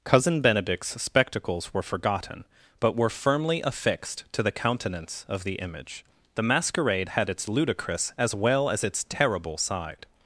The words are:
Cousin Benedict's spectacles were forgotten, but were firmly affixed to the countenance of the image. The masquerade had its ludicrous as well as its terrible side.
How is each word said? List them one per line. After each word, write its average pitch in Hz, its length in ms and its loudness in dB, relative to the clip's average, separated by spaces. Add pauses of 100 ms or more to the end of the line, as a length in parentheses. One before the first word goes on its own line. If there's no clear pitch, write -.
Cousin 151 380 4
Benedict's 101 600 2
spectacles - 720 0
were 95 100 0
forgotten, - 640 -2 (340)
but 113 160 4
were 117 140 4
firmly 156 520 2
affixed - 680 -2
to - 100 -2
the 110 100 2
countenance 101 760 -4
of 95 160 -4
the 95 120 -4
image. 80 480 -10 (320)
The 113 80 0
masquerade 117 680 2
had 101 200 0
its - 180 -4
ludicrous - 720 -2
as 120 160 0
well 123 360 2
as 104 140 0
its - 220 -2
terrible 85 520 0
side. 85 500 -4 (180)